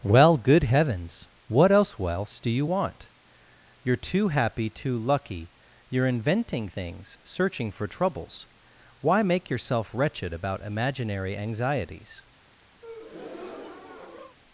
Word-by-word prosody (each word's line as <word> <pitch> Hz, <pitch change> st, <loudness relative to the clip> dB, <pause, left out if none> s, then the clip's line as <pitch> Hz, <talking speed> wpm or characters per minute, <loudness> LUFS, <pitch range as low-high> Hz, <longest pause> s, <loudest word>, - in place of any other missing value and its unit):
'Well, 140 Hz, +11 st, +9 dB
good 145 Hz, +4 st, +5 dB
heavens! 120 Hz, -, 0 dB, 0.2 s
What 160 Hz, -, +6 dB
else 205 Hz, -, +4 dB
else 100 Hz, +5 st, -4 dB
do 120 Hz, -, -3 dB
you 130 Hz, +5 st, 0 dB
want? 185 Hz, +5 st, -3 dB, 0.7 s
You're 125 Hz, -1 st, +1 dB
too 195 Hz, +2 st, 0 dB
happy; 115 Hz, -6 st, 0 dB
too 125 Hz, +3 st, -4 dB
lucky; 115 Hz, -9 st, -2 dB, 0.4 s
you're 130 Hz, 0 st, +1 dB
inventing 125 Hz, -, -1 dB
things, 95 Hz, +1 st, -10 dB
searching 160 Hz, -, -2 dB
for 105 Hz, +3 st, -7 dB
troubles. 185 Hz, +1 st, -4 dB, 0.5 s
Why 220 Hz, -, +4 dB
make 180 Hz, -2 st, 0 dB
yourself 115 Hz, -4 st, -2 dB
wretched 115 Hz, -, -2 dB
about 95 Hz, +4 st, -5 dB
imaginary 105 Hz, -3 st, -4 dB
anxieties?' 115 Hz, +7 st, -5 dB
120 Hz, 110 wpm, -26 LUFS, 105-150 Hz, 0.7 s, Well